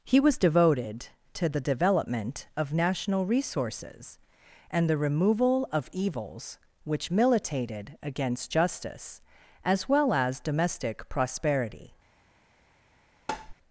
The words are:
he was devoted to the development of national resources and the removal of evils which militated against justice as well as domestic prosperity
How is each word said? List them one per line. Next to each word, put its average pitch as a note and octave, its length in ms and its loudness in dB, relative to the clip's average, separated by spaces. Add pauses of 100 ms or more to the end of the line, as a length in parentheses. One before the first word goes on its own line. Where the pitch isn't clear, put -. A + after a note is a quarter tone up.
he B3+ 160 4
was C#4 180 4
devoted D3+ 720 2 (260)
to F3 120 0
the D3 140 -2
development C3 960 0
of D3 160 -2
national F#3 540 0
resources - 920 -4 (520)
and E3+ 200 2
the D#3 80 4
removal G#3+ 760 2
of D3 180 -2
evils B2+ 680 -6 (260)
which D3+ 260 -4
militated D3+ 920 0
against C#3 480 -4
justice - 720 -2 (440)
as F#3+ 240 0
well C#4 240 2
as C3 280 0
domestic D3+ 680 -2
prosperity C3 840 -2 (1800)